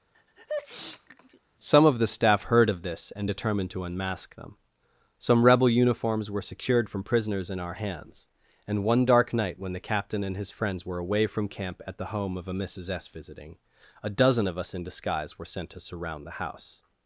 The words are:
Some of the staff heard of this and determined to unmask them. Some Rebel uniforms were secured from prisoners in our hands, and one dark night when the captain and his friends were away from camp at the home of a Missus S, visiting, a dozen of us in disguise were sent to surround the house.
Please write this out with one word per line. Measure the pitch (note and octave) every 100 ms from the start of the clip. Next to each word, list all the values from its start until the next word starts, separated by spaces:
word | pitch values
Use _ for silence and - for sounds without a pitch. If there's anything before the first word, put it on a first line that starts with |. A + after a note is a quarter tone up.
| _ _ _ _ - D5+ - - - - _ - _ _ _ _
Some | - D3+ D#3
of | A#2+
the | A2+
staff | - A2 G#2
heard | - A#2 G#2+
of | F#2
this | F2 E2 - G#2
and | G#2
determined | G2 A#2 G#2 F#2
to | F#2+
unmask | F2 F2+ F#2+ F#2 -
them. | - F2 - _ _ _ _ _ _
Some | - A#2+
Rebel | A#2+ B2+ B2+
uniforms | A#2 B2 A#2+ A2+ A2 G#2+
were | G2+
secured | - - - B2 G#2+
from | G2+
prisoners | F#2+ A#2 G#2+ G2 F2+
in | F#2
our | F2
hands, | F#2 G#2 E2 - - - _ _ _ -
and | G#2
one | G2+ A#2+ B2
dark | A#2+ A#2+
night | A#2 G2 E2
when | F#2
the | F#2
captain | - G#2+ - G#2+
and | F#2+ F#2+
his | G2
friends | - G#2+ F#2
were | F2+ F2
away | F2+ G#2 G#2+
from | - G#2
camp | - F#2+ F2 -
at | -
the | F#2
home | G#2+ G2 F#2
of | F2
a |
Missus | F#2 F#2+ - F2
S, | F2+ -
visiting, | D#2+ D#2 D2 D2+ - _ _ - _
a | G#2+
dozen | G2+ C3 A#2+ G2
of | E2+
us | F2
in | F#2
disguise | E2+ - G2 D#2+ D2+ -
were | -
sent | - E2
to | -
surround | - E2+ E2+ D#2 D2
the | -
house. | F2 - - - _ _